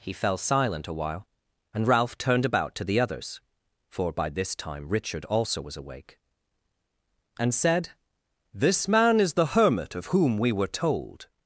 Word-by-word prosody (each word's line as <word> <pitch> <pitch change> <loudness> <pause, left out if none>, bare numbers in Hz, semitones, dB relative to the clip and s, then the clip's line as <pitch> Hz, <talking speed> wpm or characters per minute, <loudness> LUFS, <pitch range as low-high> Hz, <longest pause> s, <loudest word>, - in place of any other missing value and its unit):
He 95 - -8
fell 95 -1 -1
silent 120 - 0
a 85 - -7
while, 80 0 -6 0.5
and 110 +2 -2
Ralph 120 -1 +3
turned 125 -1 +2
about 135 - 0
to - - -5
the 100 +4 +1
others, 125 -2 -3 0.5
for - - -4
by 80 -2 -3
this 95 +5 -4
time 75 -1 -10
Richard 110 +1 -3
also 110 +1 -1
was - - -10
awake, 70 -1 -15 1.2
and 120 +1 0
said: 165 +6 +2 0.6
"This 185 - +2
man 225 +2 +5
is 190 -7 +3
the 165 +2 +1
hermit 215 - +3
of 90 - -9
whom 155 - +3
we 120 +2 +1
were 100 -1 -1
told." - - -4
115 Hz, 170 wpm, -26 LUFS, 95-140 Hz, 1.2 s, man